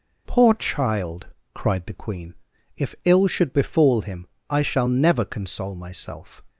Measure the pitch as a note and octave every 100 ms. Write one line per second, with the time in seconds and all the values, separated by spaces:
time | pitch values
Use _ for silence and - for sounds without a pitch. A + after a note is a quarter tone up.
0 | _ _ - - A#3+ G#3+ - - B2 G#2+
1 | F2 E2+ - - _ - A2 F#2+ - -
2 | - F#2 E2+ - _ _ _ - C#3 -
3 | F3+ F#3 G3 - E3 C#3+ - - D3 A#2
4 | F#2 F2+ F2 _ _ D3 C#3+ C3+ B2 B2+
5 | D#3+ B2 G#2 G#2+ G2 - G2 F#2 F2 -
6 | - D#2+ - - -